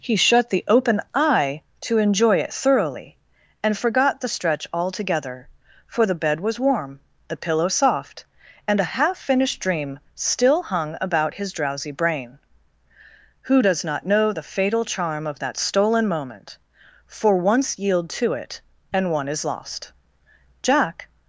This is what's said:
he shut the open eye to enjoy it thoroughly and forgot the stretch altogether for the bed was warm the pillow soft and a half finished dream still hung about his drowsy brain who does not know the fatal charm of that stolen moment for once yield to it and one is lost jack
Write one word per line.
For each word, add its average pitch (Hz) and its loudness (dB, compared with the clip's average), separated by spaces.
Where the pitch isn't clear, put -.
he 233 0
shut 240 4
the - 0
open 233 4
eye 175 0
to 226 0
enjoy 208 4
it 147 -2
thoroughly 170 -2
and 214 0
forgot 254 2
the 240 -4
stretch - -2
altogether 170 -4
for 226 2
the 185 0
bed 151 0
was 220 -4
warm 214 -2
the 165 -6
pillow 165 0
soft 190 0
and 208 2
a 175 -2
half 311 0
finished 262 0
dream 147 -4
still 285 2
hung 160 -4
about 156 0
his 202 -8
drowsy 143 -4
brain 143 -4
who 262 4
does 190 2
not 156 -4
know 214 2
the 165 -8
fatal 202 0
charm 156 -4
of 147 -6
that 131 -6
stolen 220 2
moment 135 -6
for 208 2
once 208 0
yield 185 0
to 196 0
it 117 -8
and 190 0
one 143 -2
is 147 -4
lost - -8
jack 240 0